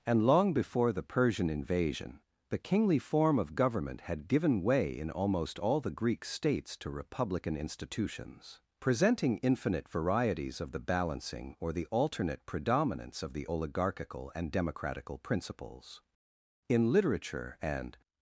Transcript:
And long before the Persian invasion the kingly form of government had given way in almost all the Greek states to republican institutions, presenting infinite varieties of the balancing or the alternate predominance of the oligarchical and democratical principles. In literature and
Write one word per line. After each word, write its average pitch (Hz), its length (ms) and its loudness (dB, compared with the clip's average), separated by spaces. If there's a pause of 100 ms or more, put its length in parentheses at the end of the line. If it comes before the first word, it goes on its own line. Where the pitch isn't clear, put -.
And 117 200 4
long 170 280 6
before 120 380 2
the 90 120 -2
Persian 113 460 4
invasion 76 720 0 (280)
the - 220 -4
kingly 190 280 4
form 156 400 2
of 80 160 -2
government 85 460 0
had 80 260 -6
given 131 340 4
way 107 280 2
in 69 200 -6
almost 90 480 0
all 120 220 0
the 95 180 -6
Greek 113 280 -2
states - 500 -4
to - 140 -8
republican 82 680 -4
institutions, - 1040 -8 (220)
presenting 131 560 2
infinite 117 500 2
varieties 85 720 0
of 69 140 -6
the 73 60 -4
balancing 73 840 -4
or 82 100 -2
the 80 200 -2
alternate 110 540 -2
predominance 85 800 -2
of 76 80 -8
the 67 160 -8
oligarchical 80 880 -4
and 82 160 -4
democratical 73 680 -4
principles. - 840 -8 (680)
In 117 240 4
literature 95 680 0
and 67 380 -4 (240)